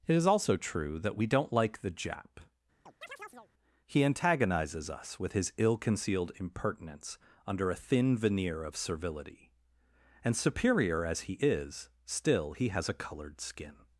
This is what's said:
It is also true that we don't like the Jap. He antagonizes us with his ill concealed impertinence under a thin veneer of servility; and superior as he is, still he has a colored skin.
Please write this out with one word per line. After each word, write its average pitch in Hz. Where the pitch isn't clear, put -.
It 165
is 165
also 190
true 78
that 101
we 110
don't 135
like 113
the 98
Jap. -
He 139
antagonizes 92
us -
with 92
his 95
ill 113
concealed 98
impertinence 90
under 95
a 87
thin 127
veneer 95
of 76
servility; 78
and 117
superior 127
as 82
he 95
is, 78
still 87
he 120
has 92
a 98
colored 73
skin. -